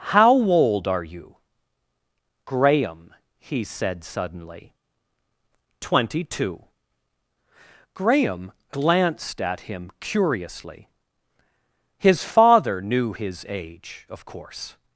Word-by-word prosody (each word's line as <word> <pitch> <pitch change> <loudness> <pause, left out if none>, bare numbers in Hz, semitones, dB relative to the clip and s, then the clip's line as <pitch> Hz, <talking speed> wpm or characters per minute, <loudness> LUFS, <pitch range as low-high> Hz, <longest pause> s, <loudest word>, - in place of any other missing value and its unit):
"How 220 +5 +7
old 175 - +2
are 95 -2 -2
you, 85 +1 -18 1.1
Graham?" 130 - 0 0.3
he - - -6
said 90 -3 -6
suddenly. 85 0 -11 1.1
"Twenty 155 +9 -1
two." 155 - -6 1.3
Graham 190 - 0 0.2
glanced 170 +4 0
at - - -5
him 90 0 -12
curiously. 145 - -4 1.1
His 190 -4 +4
father 225 - +5
knew 115 +2 -2
his 95 -5 -9
age, 85 -4 -11
of - - -16
course. - - -14
120 Hz, 90 wpm, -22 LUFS, -, 1.3 s, How